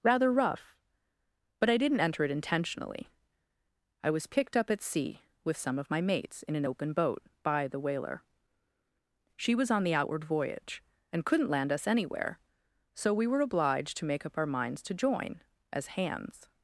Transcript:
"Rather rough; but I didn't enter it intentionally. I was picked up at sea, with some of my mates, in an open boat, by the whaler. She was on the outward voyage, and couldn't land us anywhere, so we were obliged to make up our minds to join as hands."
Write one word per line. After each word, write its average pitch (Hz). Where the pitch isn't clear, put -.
"Rather 254
rough; 247
but 220
I 233
didn't 277
enter 156
it 143
intentionally. -
I -
was 156
picked -
up 226
at 208
sea, -
with 160
some 131
of 143
my 156
mates, 180
in 151
an 147
open 143
boat, 156
by 147
the 139
whaler. 139
She -
was 240
on 208
the 170
outward 151
voyage, -
and 170
couldn't 311
land 143
us 147
anywhere, -
so 208
we 226
were 277
obliged 147
to 165
make 147
up -
our 156
minds 127
to 196
join 240
as -
hands." -